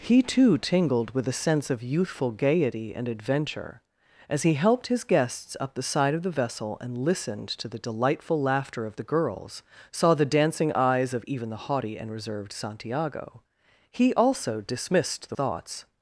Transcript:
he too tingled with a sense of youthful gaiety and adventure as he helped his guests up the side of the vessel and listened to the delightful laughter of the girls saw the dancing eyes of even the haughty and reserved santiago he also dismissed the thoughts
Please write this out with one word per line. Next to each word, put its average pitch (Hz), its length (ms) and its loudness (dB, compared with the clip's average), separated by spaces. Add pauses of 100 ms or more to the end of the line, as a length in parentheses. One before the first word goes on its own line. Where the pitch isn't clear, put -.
he 247 220 6
too 247 340 6
tingled 127 540 2
with 123 160 0
a 131 60 -2
sense 156 360 0
of 117 140 -2
youthful 139 480 0
gaiety 113 640 0
and 120 120 -4
adventure 117 760 -4 (440)
as 147 140 -2
he 160 140 4
helped 220 320 2
his 240 160 0
guests - 560 0
up - 160 -8
the 131 80 -6
side 143 320 2
of 165 80 -4
the 190 80 -2
vessel 117 500 -4
and 123 160 -8
listened 120 520 -2
to - 180 -8
the 117 100 -8
delightful 131 640 -2
laughter 131 460 -2
of 104 80 -10
the 123 80 -8
girls 127 580 -4 (300)
saw 165 240 4
the 151 100 4
dancing 151 480 2
eyes 127 400 2
of 117 140 -4
even 117 240 -6
the 107 180 -10
haughty 120 300 -2
and 110 100 -8
reserved 107 420 -8
santiago 117 920 -6 (480)
he 247 240 4
also 220 440 2
dismissed - 680 -2
the 110 60 -6
thoughts 110 540 -4 (160)